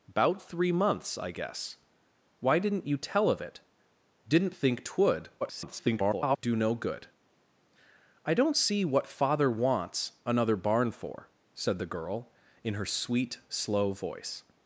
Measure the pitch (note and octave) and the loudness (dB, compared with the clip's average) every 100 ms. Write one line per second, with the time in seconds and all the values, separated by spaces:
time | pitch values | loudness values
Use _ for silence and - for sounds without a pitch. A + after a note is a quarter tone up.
0 | - - C3 G3 - E3+ F3+ F3 G3+ G2+ | -4 2 2 2 -6 -2 0 2 2 0
1 | - - F#2 F2 C2+ - - - _ _ | -6 -8 -8 -6 -8 -8 -12 -14 _ _
2 | _ _ _ _ B2 D#3+ G#3 G3+ C#3+ C#3+ | _ _ _ _ 2 2 2 -2 -2 -4
3 | - G3+ G#3 F2+ - - _ _ _ _ | 0 2 2 0 -4 -14 _ _ _ _
4 | _ _ - D#3+ F#3+ - C3+ A#2+ - - | _ _ 0 2 2 0 0 0 -4 2
5 | F#3+ D#2+ - _ - - D#2+ - A#2 A2+ | 4 2 -4 _ -6 -6 -12 -2 0 2
6 | G2 G2 C#3 C#3 A#2+ A2+ A2 A#2 G2+ - | 2 2 0 0 0 2 2 0 -4 -6
7 | - _ _ _ _ _ _ _ - _ | -12 _ _ _ _ _ _ _ -20 _
8 | _ _ - E3 D4+ C#4+ - G#3 F3 C3 | _ _ -2 2 2 2 0 2 2 2
9 | - - C3+ D3 C#3 A2 B2+ A#2 F2 - | 0 0 2 4 2 2 2 2 -2 -6
10 | - _ A#2 A#2+ A2+ G#2 G#2 A2+ A#2+ - | -8 _ 0 2 2 2 2 2 2 -2
11 | D#2 - - _ _ - - F#2 F2+ F2 | -10 -10 -16 _ _ -4 -2 -2 -4 -4
12 | D#2+ A2 B2 _ _ _ A2+ G2+ G2 - | -4 -6 -8 _ _ _ -6 -4 -4 -6
13 | - B2 B2 - _ - - G2+ G2+ G2 | -2 -2 -2 -8 _ -8 -2 0 0 -2
14 | F2+ - - - _ _ | -6 -8 -12 -14 _ _